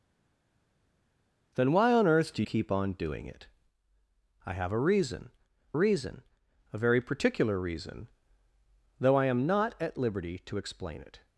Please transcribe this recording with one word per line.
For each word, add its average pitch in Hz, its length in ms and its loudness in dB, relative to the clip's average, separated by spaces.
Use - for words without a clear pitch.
"Then 131 160 2
why 226 220 4
on 220 140 4
earth 160 260 4
do 110 100 -2
keep 107 300 -2
on 98 220 0
doing 71 340 -6
it?" - 220 -18
"I 95 80 -8
have 92 180 -4
a 110 80 -2
reason 170 520 0
reason, 180 500 0
a 110 60 -8
very 120 240 2
particular 135 580 0
reason, 87 480 -8
though 131 160 4
I 135 100 2
am 127 200 2
not 208 360 -2
at 165 160 -6
liberty 95 420 -4
to - 180 -8
explain 85 440 -10
it." - 180 -20